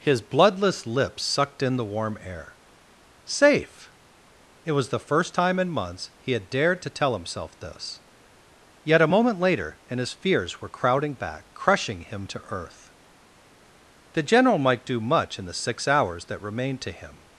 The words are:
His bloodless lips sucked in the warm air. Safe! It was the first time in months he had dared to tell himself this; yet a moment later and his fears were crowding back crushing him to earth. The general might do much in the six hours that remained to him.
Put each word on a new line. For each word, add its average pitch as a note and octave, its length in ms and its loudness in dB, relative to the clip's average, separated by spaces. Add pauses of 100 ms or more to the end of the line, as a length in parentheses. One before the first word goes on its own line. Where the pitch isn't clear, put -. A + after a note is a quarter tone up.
His C3 220 0
bloodless F#3+ 640 2
lips A#2 340 -2
sucked - 400 -2
in B2+ 160 0
the A#2+ 80 -2
warm G#2+ 360 -4
air. E2+ 360 -14 (680)
Safe! - 680 0 (760)
It D#3+ 60 -2
was C#3 180 0
the - 160 -4
first D#3+ 300 0
time F#3 240 2
in F3+ 100 0
months F#2 480 -4
he - 140 -6
had G#2+ 180 -2
dared E3 320 0
to - 80 -10
tell C3+ 240 0
himself F2 460 -10
this; - 420 -14 (800)
yet D#3 180 4
a D#3+ 140 6
moment G#3+ 280 4
later C3 500 0
and B2 100 -4
his B2 140 -6
fears B2+ 480 0
were G#2 100 -12
crowding C3+ 440 0
back D#2 380 -10
crushing F#3 460 0
him G2 280 -10
to - 160 -10
earth. - 480 -12 (1200)
The D#3+ 80 0
general A3+ 360 6
might C3 280 2
do A#2+ 160 -2
much A#2+ 360 0
in G2 60 -10
the F2+ 80 -10
six - 340 -6
hours A2 420 0
that F#2+ 120 -8
remained A#2+ 400 -6
to G2+ 120 -10
him. - 340 -18 (120)